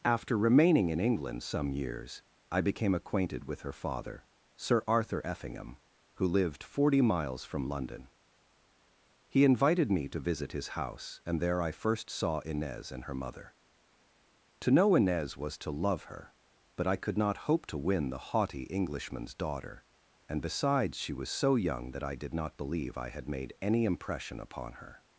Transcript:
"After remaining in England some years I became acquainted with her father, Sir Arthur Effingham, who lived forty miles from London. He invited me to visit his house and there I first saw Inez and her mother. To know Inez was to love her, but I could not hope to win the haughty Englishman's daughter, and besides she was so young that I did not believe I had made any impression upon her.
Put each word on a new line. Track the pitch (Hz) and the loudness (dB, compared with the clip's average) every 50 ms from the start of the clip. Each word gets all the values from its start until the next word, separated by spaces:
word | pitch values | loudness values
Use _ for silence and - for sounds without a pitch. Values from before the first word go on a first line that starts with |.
| - | 4
"After | 117 120 113 - - 120 | 4 2 2 2 0 2
remaining | 104 107 113 120 143 160 180 170 127 95 85 | 4 6 8 8 8 8 8 6 6 4 4
in | 80 80 | 2 2
England | 98 123 120 82 71 62 58 60 - | 2 2 2 2 0 -4 -6 -6 -6
some | - - 87 73 71 69 | -4 -2 0 0 0 0
years | 69 67 62 58 57 58 62 - - _ _ _ _ _ _ | -2 -2 -4 -4 -8 -10 -12 -14 -16 _ _ _ _ _ _
I | - 92 | -2 2
became | 85 101 95 - 113 101 95 | 2 2 0 2 2 2 2
acquainted | 82 - - - 98 92 85 - 62 65 | 2 0 -2 0 0 0 0 -2 -8 -6
with | 67 73 - | -6 -8 -6
her | - 71 69 | -6 -10 -8
father, | - - 78 67 60 53 57 53 - _ _ _ _ _ _ _ | -4 -4 -4 -4 -4 -6 -8 -12 -14 _ _ _ _ _ _ _
Sir | - - - 123 113 - | -12 0 2 2 2 4
Arthur | - 113 117 110 - 101 82 - | 2 2 2 2 0 -4 -4 -2
Effingham, | 82 90 - - 62 58 52 52 57 60 - _ _ _ _ _ _ _ | -4 -6 -6 -8 -10 -10 -10 -12 -14 -16 -18 _ _ _ _ _ _ _
who | - 98 | -2 0
lived | 90 87 98 92 82 73 - - | 2 4 4 2 2 -2 -8 -18
forty | - - 143 143 147 139 139 | -8 0 2 2 4 6 6
miles | 127 113 92 82 78 67 65 64 - | 4 4 4 2 0 -2 -4 -6 -8
from | - - 76 67 | -6 -4 -4 -2
London. | 64 71 71 65 60 58 62 65 - _ _ _ _ _ _ _ _ _ _ _ _ _ _ _ _ _ _ _ _ _ _ _ | -2 -2 -4 -4 -6 -8 -12 -14 -18 _ _ _ _ _ _ _ _ _ _ _ _ _ _ _ _ _ _ _ _ _ _ _
He | _ - 139 143 | _ 4 6 8
invited | 135 131 110 135 151 175 180 151 107 | 8 6 6 4 4 4 4 2 2
me | 98 82 69 | 2 0 0
to | 69 - 80 | -2 -6 -2
visit | 67 85 82 71 71 - - | 0 0 0 0 -4 -4 -4
his | 73 67 - | -6 -6 -6
house | - 82 71 60 53 - - - - - _ | -6 -4 -6 -6 -6 -10 -12 -14 -14 -10 _
and | 87 87 78 | -2 -2 0
there | 82 87 90 90 | 0 0 0 0
I | 85 80 | 0 -2
first | 78 - - 110 113 113 - - | -4 -2 -2 -2 -2 -2 -4 -12
saw | - - 110 87 80 76 | -6 -2 -2 -2 -2 -2
Inez | - 80 76 76 78 69 60 55 55 - | -4 -4 -4 -2 -2 -4 -6 -8 -10 -10
and | 67 65 64 | -10 -10 -8
her | - 67 | -6 -6
mother. | 65 65 62 58 - - - _ _ _ _ _ _ _ _ _ _ _ _ _ _ _ _ _ _ _ _ _ _ | -6 -6 -8 -8 -12 -18 -18 _ _ _ _ _ _ _ _ _ _ _ _ _ _ _ _ _ _ _ _ _ _
To | - - | 2 4
know | 123 160 196 214 185 | 6 6 6 6 6
Inez | 143 104 90 90 82 76 71 - | 6 6 4 2 0 -2 -4 -6
was | 67 73 76 - | -6 -6 -6 -6
to | - - 87 | -6 -6 -6
love | 73 73 90 101 95 76 - | -2 0 0 0 0 -2 -4
her, | - - - - - _ _ _ _ _ _ _ _ _ | -14 -14 -16 -16 -18 _ _ _ _ _ _ _ _ _
but | - 90 | -2 0
I | 92 98 | 0 0
could | 92 - - 92 | 0 -2 -2 0
not | 104 107 104 98 - - | 2 2 2 0 -2 0
hope | - 151 165 - | 0 0 0 0
to | - - | -6 -6
win | 73 71 87 98 87 73 65 | -2 0 2 2 2 0 -2
the | 65 65 - - | -4 -6 -8 -2
haughty | - 113 104 92 - 69 64 | 0 0 0 0 -4 -8 -8
Englishman's | - 87 98 95 73 73 71 - - - 58 60 - - | -4 -2 -2 -2 -2 -2 -6 -6 -6 -8 -8 -8 -10 -6
daughter, | - 90 78 71 67 - 52 52 55 _ _ _ _ _ _ _ _ _ - | -6 -4 -4 -4 -6 -8 -10 -14 -16 _ _ _ _ _ _ _ _ _ -6
and | 78 76 | -4 -4
besides | 76 82 - - - 139 143 139 113 85 - | -2 -4 -4 -2 0 2 2 2 2 0 -2
she | - - - | -6 -6 -6
was | 71 65 65 - | -6 -6 -6 -6
so | - - - 135 135 | -4 0 2 4 4
young | 120 95 82 65 60 60 64 | 4 2 0 -2 -2 -6 -6
that | 64 64 67 | -6 -6 -4
I | 69 69 | -4 -6
did | 64 71 69 73 | -6 -8 -6 -4
not | 82 78 73 - | -4 -4 -4 -6
believe | - 71 69 80 85 67 62 - | -6 -6 -2 -2 -2 -2 -4 -6
I | 64 62 62 | -6 -8 -8
had | - 71 65 | -8 -8 -6
made | 71 71 65 65 62 - _ | -6 -6 -6 -6 -8 -10 _
any | 92 104 110 117 117 | 0 2 2 2 2
impression | 101 87 - - - 87 67 - - - 55 | 2 0 -2 -4 -6 -6 -6 -6 -10 -10 -10
upon | 53 - - - 62 58 58 | -10 -10 -10 -10 -10 -10 -10
her. | - - - - - _ _ _ | -14 -16 -18 -18 -20 _ _ _